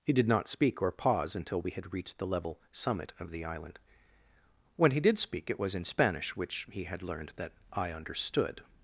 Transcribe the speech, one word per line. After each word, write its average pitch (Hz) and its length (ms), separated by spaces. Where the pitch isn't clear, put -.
He 147 100
did 123 140
not 113 200
speak - 340
or 92 100
pause 95 440
until 90 260
we 90 100
had 90 220
reached 92 240
the 95 100
level 85 320
summit - 480
of 85 120
the 82 140
island. 78 340
When 160 160
he 135 80
did 208 200
speak - 300
it 92 100
was 98 160
in 87 80
Spanish, 87 520
which - 340
he 95 140
had 90 180
learned 80 340
that 85 160
I 87 200
understood. 80 680